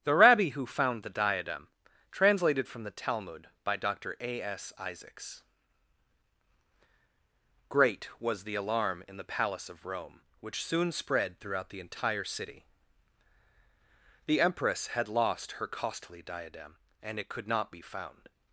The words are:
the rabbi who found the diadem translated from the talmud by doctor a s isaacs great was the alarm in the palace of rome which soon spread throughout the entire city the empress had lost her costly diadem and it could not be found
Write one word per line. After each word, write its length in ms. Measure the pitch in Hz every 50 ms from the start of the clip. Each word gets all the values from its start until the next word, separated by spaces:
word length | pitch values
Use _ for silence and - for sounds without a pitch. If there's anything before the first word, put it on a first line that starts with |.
| _
the 120 | 147 143
rabbi 380 | 165 208 240 240 208 196 147 117
who 120 | 143 131
found 380 | - - - 139 131 120 110 98
the 80 | 107
diadem 560 | 92 107 104 104 98 92 85 82 82 73 78 _ _ _ _ - _ _ _ _
translated 580 | - - 190 202 208 185 175 160 147 135 123
from 180 | - - 117 110
the 60 | 104
talmud 580 | - - - - 123 110 101 90 82 78 78 - _ _ _
by 120 | 101 101
doctor 400 | 98 110 101 98 95 - 98 - _
a 220 | 120 123 120 120
s 320 | 92 101 98 92 - - - -
isaacs 640 | 95 92 90 - - - _ - - - - - _ _ _ _ _ _ _ _ _ _ _ _ _ _ _ _ _ _ _ _ _ _ _ _ _ _ _ _ _ _ _ _ _ _ _ _ _ _ _ _ _ _ _ _ _ _
great 400 | - 143 139 120 101 - - - - _
was 260 | 117 117 110 95 98
the 100 | 107 104
alarm 500 | 104 98 104 113 117 107 98 90 87 - -
in 100 | 98 98
the 100 | 92 -
palace 400 | - - 113 104 98 90 - -
of 160 | 87 78 -
rome 380 | 92 95 90 82 73 78 82 _ _ _ _
which 240 | - 110 - - -
soon 260 | - 165 170 175 175
spread 480 | 165 - - - 143 120 101 92 90 _
throughout 300 | - 101 98 95 92 _
the 120 | - 95
entire 440 | 90 87 - - - 113 107 104 92
city 400 | - - - 98 73 - - - _ _ _ _ _ _ _ _ _ _ _ _ _ _ _ _ _ _ _ _ _ _ _ _ _ _ _ _ - - _ _
the 140 | - 151 -
empress 460 | 160 185 175 - 139 107 107 - -
had 200 | - - 120 117
lost 540 | 110 107 117 117 104 90 - - - - -
her 60 | 110
costly 560 | - - - - 113 107 - - - 87 87
diadem 560 | 85 - 87 87 85 80 78 80 78 76 76 _ _ _ _ _
and 180 | - 107 110 107
it 80 | 101
could 220 | _ - 123 104 104
not 240 | 117 110 107 -
be 80 | - 87
found 480 | - - - 98 90 - - - _ - _ _ _ _